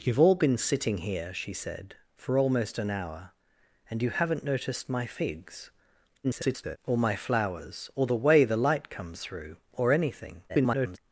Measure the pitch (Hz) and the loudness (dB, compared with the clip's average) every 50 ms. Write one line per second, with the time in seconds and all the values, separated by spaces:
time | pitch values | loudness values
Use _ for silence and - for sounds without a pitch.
0 | - 127 110 127 156 185 190 180 160 139 127 117 - - 143 131 - 117 104 90 | 0 0 6 8 8 8 8 6 4 2 2 0 0 -2 -2 0 0 -2 -2 -2
1 | 85 104 95 85 82 90 92 - - - 95 - - 87 82 87 95 98 - - | -4 -4 -4 -4 -6 -6 -8 -8 -8 -8 -10 -8 -8 -8 -10 -10 -12 -14 -18 -20
2 | _ _ _ _ - - 131 135 135 135 131 123 110 - - - 104 101 101 98 | _ _ _ _ -4 0 2 2 4 4 2 0 0 -2 -4 -4 -4 -2 -2 -4
3 | 92 82 78 82 92 92 _ _ _ _ _ _ _ _ _ _ _ - 117 113 | -4 -6 -8 -10 -14 -16 _ _ _ _ _ _ _ _ _ _ _ -8 -4 -4
4 | 120 120 - - 170 165 165 147 - 143 139 127 - - 127 - - - 131 123 | -2 -2 0 -2 0 0 -2 -4 -2 -4 -4 -2 -2 -6 -6 -6 -6 -6 -4 -4
5 | 120 117 - - 170 110 78 82 92 - - - - - _ _ _ _ _ _ | -4 -6 -6 -6 -6 -6 -6 -8 -14 -16 -18 -18 -18 -18 _ _ _ _ _ _
6 | _ _ _ _ - 135 120 - - 139 123 - - 82 78 - _ - 123 117 | _ _ _ _ -4 -4 -2 0 -2 -2 -2 -2 -8 -10 -10 -8 _ -2 0 2
7 | 117 110 101 - - - 123 113 107 98 90 82 78 78 82 - - - _ 131 | 2 2 0 -2 -2 0 0 2 2 0 -4 -8 -10 -12 -14 -14 -16 -10 _ -2
8 | 135 120 127 113 117 147 160 156 135 110 110 110 123 143 156 139 - - - - | 0 0 0 2 4 6 8 8 8 6 4 2 2 2 2 0 -4 -10 -10 -10
9 | 95 82 80 - - - 98 85 76 78 80 - _ _ _ - 123 120 139 165 | -10 -10 -10 -12 -12 -10 -10 -10 -12 -12 -16 -18 _ _ _ 0 2 4 4 4
10 | 175 135 - - - - 90 85 - - - 147 131 123 120 135 131 101 90 - | 2 -2 -4 -8 -16 -16 -16 -18 -14 0 2 4 4 4 2 2 0 -2 -4 -14
11 | _ _ | _ _